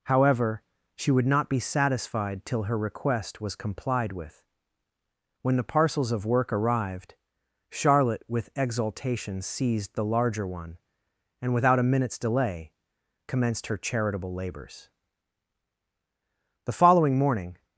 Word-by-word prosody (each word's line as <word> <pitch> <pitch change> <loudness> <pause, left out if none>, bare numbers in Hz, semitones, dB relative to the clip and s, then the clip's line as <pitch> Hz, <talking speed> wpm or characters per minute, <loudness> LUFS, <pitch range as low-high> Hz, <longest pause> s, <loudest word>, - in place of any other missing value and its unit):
However, 130 -4 +3 0.3
she 145 - 0
would 130 -2 +3
not 140 +2 +3
be 135 - +1
satisfied 115 -8 -1
till 115 -4 -2
her 115 +3 -2
request 110 +1 -3
was 105 -3 -5
complied 120 0 -3
with. 80 -4 -12 1.0
When 130 0 +1
the 125 - 0
parcels 150 -5 +1
of 110 -4 -2
work 120 +1 +1
arrived, 105 -4 -2 0.5
Charlotte 140 -6 +3
with 115 -1 -4
exultation 115 -5 -3
seized 110 -1 -2
the 110 - -2
larger 110 -1 0
one, 85 -2 -10 0.6
and 125 0 -1
without 125 +1 +5
a - - +2
minute's 130 -1 +1
delay 110 - -2 0.5
commenced 120 -4 -1
her 110 - -3
charitable 100 -3 -3
labors. 90 0 -10 1.8
The - - -3
following 175 -6 +7
morning 105 -11 0
120 Hz, 125 wpm, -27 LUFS, 105-130 Hz, 1.8 s, following